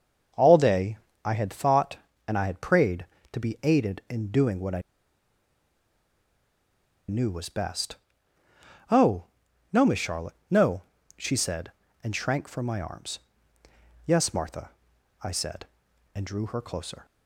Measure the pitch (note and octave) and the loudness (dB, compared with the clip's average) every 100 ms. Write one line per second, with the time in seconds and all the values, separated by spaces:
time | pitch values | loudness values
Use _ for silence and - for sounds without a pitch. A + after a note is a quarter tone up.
0 | _ _ _ - C#3 E3+ C3+ F#2+ G2 G#2+ | _ _ _ 4 8 8 8 2 0 -6
1 | _ _ G#2+ A2 G2+ - C#3+ C3+ - - | _ _ -4 -2 -2 -2 2 2 2 -12
2 | _ _ - G#2 F#2+ F#2 - F3+ A#2 F2+ | _ _ -4 -2 -2 -6 0 2 2 -2
3 | F2+ _ _ A#2+ A2+ A2 D3 D#3 G#2+ F#2+ | -10 _ _ -6 -6 -4 2 2 0 -8
4 | _ A#2+ G#2 B2 C3 F#2+ F#2+ F#2 - _ | _ -8 -2 0 0 -2 -4 -6 -8 _
5 | _ _ _ _ _ _ _ _ _ _ | _ _ _ _ _ _ _ _ _ _
6 | _ _ _ _ _ _ _ _ _ _ | _ _ _ _ _ _ _ _ _ _
7 | - G#2+ B2 E2+ - - E2+ - - - | -8 -2 -2 -4 -8 -6 -6 -6 -10 -12
8 | _ _ _ _ _ _ - - _ A#3+ | _ _ _ _ _ _ -20 -20 _ 4
9 | F#3+ F2+ - _ _ _ _ A3 C4 A#2+ | 4 2 -10 _ _ _ _ 2 4 2
10 | - E2 E2 _ _ G3 D#3 F2+ _ _ | -4 -6 -8 _ _ 4 4 2 _ _
11 | _ - - C3 - E2 E2+ _ _ _ | _ -12 -4 -2 -2 -6 -8 _ _ _
12 | A#2 G#2 - C#3 C#3 - A#2+ A2 E2+ - | -8 -6 -2 -4 -4 -8 -6 -6 -8 -12
13 | - - _ _ _ _ _ _ _ - | -14 -14 _ _ _ _ _ _ _ -14
14 | - E3 - F#2 D#2+ - - _ _ _ | 0 2 2 -4 -6 -10 -14 _ _ _
15 | _ _ F2+ E2+ D#2+ - - _ _ _ | _ _ -8 -6 -6 -10 -18 _ _ _
16 | _ G2+ F#2 G2+ G#2+ A#2+ - F2 - - | _ -10 -6 -6 -4 -6 -6 -10 -10 -16
17 | - _ | -20 _